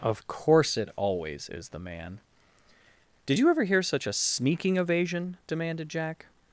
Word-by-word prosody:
Of 110 Hz, -2 st, -3 dB
course 155 Hz, -1 st, +4 dB
it 110 Hz, -3 st, -3 dB
always 85 Hz, -7 st, -4 dB
is -, -, -13 dB
the 75 Hz, -, -13 dB
man." 90 Hz, +3 st, -13 dB, 1.1 s
'Did 135 Hz, -, +2 dB
you 290 Hz, +8 st, +6 dB
ever 320 Hz, -7 st, +3 dB
hear 190 Hz, -1 st, +3 dB
such 145 Hz, -, -2 dB
a 100 Hz, -, -3 dB
sneaking 160 Hz, -, +1 dB
evasion?" 175 Hz, 0 st, -1 dB
demanded 160 Hz, -1 st, -5 dB
Jack. 160 Hz, 0 st, -6 dB
160 Hz, 155 wpm, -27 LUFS, -, 1.1 s, you